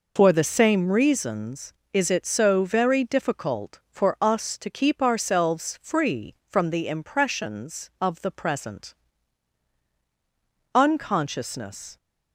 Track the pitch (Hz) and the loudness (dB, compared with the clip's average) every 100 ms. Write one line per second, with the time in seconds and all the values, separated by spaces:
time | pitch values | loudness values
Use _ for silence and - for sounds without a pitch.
0 | _ - 196 165 151 - 220 202 180 202 | _ 6 6 6 0 2 4 4 0 2
1 | 285 269 120 110 107 135 - _ _ 202 | 2 0 -4 -6 -8 -12 -16 _ _ -2
2 | 180 180 - - 208 190 185 226 247 269 | 0 -2 -2 2 4 4 2 2 2 2
3 | 247 269 - - 156 113 104 - _ - | 0 -2 -2 -4 -4 -4 -8 -18 _ 0
4 | 190 - 214 220 - - - - 277 - | 0 2 2 2 -4 -8 -10 -2 -2 2
5 | 254 226 - 185 165 165 - - - 320 | 0 0 0 2 2 -2 -6 -12 -4 -2
6 | 285 123 101 _ _ 196 170 165 139 156 | 0 -2 -8 _ _ -2 0 -2 -4 -8
7 | - 277 277 - 117 104 131 - - _ | -6 -2 -2 -2 -8 -8 -10 -14 -18 _
8 | 185 170 196 - 170 143 113 95 - _ | -4 -2 -8 -6 -4 -4 -8 -14 -18 _
9 | _ _ _ _ _ _ _ _ _ _ | _ _ _ _ _ _ _ _ _ _
10 | _ _ _ _ _ _ _ 247 285 311 | _ _ _ _ _ _ _ 4 4 2
11 | - 185 143 - 120 - 101 - - - | -2 -2 -2 -6 -8 -10 -10 -12 -18 -20
12 | _ _ _ | _ _ _